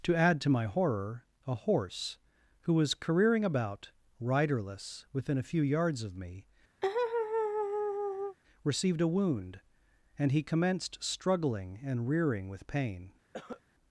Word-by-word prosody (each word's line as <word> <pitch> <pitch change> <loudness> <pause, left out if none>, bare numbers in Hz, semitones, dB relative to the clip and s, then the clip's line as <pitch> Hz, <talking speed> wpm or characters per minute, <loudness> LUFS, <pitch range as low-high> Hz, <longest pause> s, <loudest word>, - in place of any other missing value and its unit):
To 175 - +3
add 165 -2 +6
to 145 - +1
my 120 -5 +4
horror, 115 - -1 0.2
a 130 -2 -2
horse, 110 - -1 0.4
who 170 - +2
was 155 -4 +5
careering 210 +6 +4
about, 120 - -2 0.3
riderless, 120 -6 -1
within 135 +1 -1
a 130 - -1
few 170 +3 0
yards 150 -2 +2
of 100 -4 -9
me, 95 +1 -13 2.2
received 170 +4 +2
a 170 - +5
wound, 140 - 0 0.6
and 145 -2 +2
he 155 +2 +4
commenced 170 +4 0
struggling 115 - -1
and 125 -3 -2
rearing 140 - +1
with 95 0 -13
pain. 100 -10 -4
140 Hz, 125 wpm, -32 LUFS, 110-165 Hz, 2.2 s, add